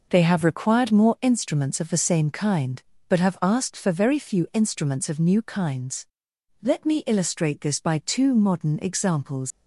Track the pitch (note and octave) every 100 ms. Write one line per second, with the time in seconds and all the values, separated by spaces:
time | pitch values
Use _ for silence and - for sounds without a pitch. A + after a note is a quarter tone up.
0 | _ F3+ E3+ F3 E3 - - A3+ B3 G#3
1 | A3 - B3+ A#3 - D3 C3+ - D#3+ E3+
2 | - E3+ D3+ - G#3+ F3+ B2+ B2+ _ -
3 | _ F3+ F#3 F#3 F#3 A#3+ - - G3+ E3+
4 | A3 D4 - F#3+ E3 A3 G#3+ - D3 C3+
5 | - D3+ E3 G3+ - G3+ E3 C3 B2+ -
6 | - _ _ _ _ _ A3+ E4 D#4 D#4
7 | - G#3 F3 - D#3 C#3+ D3+ C#3+ E3+ D#3
8 | - - C#4 A#3+ G3+ F3 D3+ D3+ F#3+ -
9 | G3 D#3 C3 C3+ C3 _